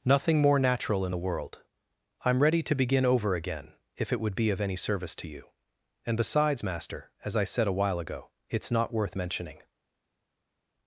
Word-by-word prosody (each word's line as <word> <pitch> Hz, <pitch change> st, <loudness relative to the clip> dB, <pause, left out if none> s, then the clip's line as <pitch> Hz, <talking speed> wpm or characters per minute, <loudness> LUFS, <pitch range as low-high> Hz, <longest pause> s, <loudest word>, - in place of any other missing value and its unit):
Nothing 140 Hz, +4 st, +4 dB
more 145 Hz, -1 st, +6 dB
natural 125 Hz, -7 st, +1 dB
in 90 Hz, -, -4 dB
the 90 Hz, -, -3 dB
world! 90 Hz, 0 st, -5 dB, 0.6 s
I'm 125 Hz, +1 st, +3 dB
ready 160 Hz, +3 st, +4 dB
to 155 Hz, -, 0 dB
begin 130 Hz, 0 st, +2 dB
over 115 Hz, -7 st, +2 dB
again, 85 Hz, -3 st, -6 dB, 0.2 s
if -, -, -3 dB
it -, -, 0 dB
would 105 Hz, -3 st, -2 dB
be 110 Hz, +1 st, +1 dB
of 100 Hz, 0 st, -1 dB
any 95 Hz, -2 st, -2 dB
service 95 Hz, -3 st, 0 dB
to -, -, -6 dB
you. 75 Hz, -3 st, -13 dB, 0.6 s
And 115 Hz, -1 st, 0 dB
besides, 145 Hz, +2 st, +2 dB
master, 90 Hz, -5 st, -4 dB
as -, -, 0 dB
I -, -, +2 dB
said 115 Hz, -, +2 dB
a 95 Hz, -, +1 dB
while 95 Hz, -2 st, 0 dB
ago, 85 Hz, -, -8 dB, 0.2 s
it's -, -, 0 dB
not 115 Hz, 0 st, +1 dB
worth 105 Hz, -5 st, -2 dB
mentioning." 90 Hz, -4 st, -5 dB
110 Hz, 190 wpm, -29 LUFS, 95-130 Hz, 0.6 s, more